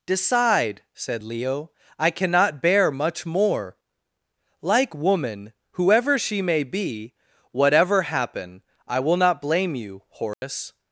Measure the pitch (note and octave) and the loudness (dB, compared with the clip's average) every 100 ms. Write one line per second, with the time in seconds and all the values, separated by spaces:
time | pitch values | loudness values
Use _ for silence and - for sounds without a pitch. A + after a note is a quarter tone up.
0 | - F#3 - A#3+ A#3+ F#3 A#2 G2+ _ - | -2 -2 0 2 4 2 0 -4 _ -12
1 | - A#2 G#2+ A#2 B2+ C#3 E3 _ _ - | -6 -6 -6 -6 -4 -4 -8 _ _ -2
2 | E3 - F#3 F3 F#3+ D3 E3+ G3 F3+ C3+ | -2 0 2 4 2 2 2 4 2 0
3 | D#3 - E3 E3+ G#3 C3 F#2+ _ _ _ | -4 -4 -4 0 2 0 -4 _ _ _
4 | _ _ _ _ _ _ D#3+ A#3 C4+ D3 | _ _ _ _ _ _ 0 2 0 -2
5 | D#3+ F#3+ B2+ G2+ G#2 _ _ - F3+ A3 | 0 0 -2 -8 -14 _ _ -2 4 4
6 | A#3+ C#4 - G#3 F#3 D#3+ C3 F#3 F3+ A2 | 2 -2 -2 -2 0 0 -2 -4 -4 -6
7 | A2 _ _ _ _ B2 C#3 D3+ F3+ G3 | -12 _ _ _ _ 2 4 6 4 2
8 | D3+ D3+ A#2+ G2+ F2+ F#2 _ _ - B2+ | 0 -4 -4 -6 -10 -14 _ _ -6 -2
9 | C#3 F3 F3+ D3+ C#3+ E3+ F#3+ C3+ G#2 G2 | 0 4 4 2 -2 0 0 -4 -8 -12
10 | _ - A2 G#2 C3+ - - _ _ | _ -8 -6 -6 -10 -10 -12 _ _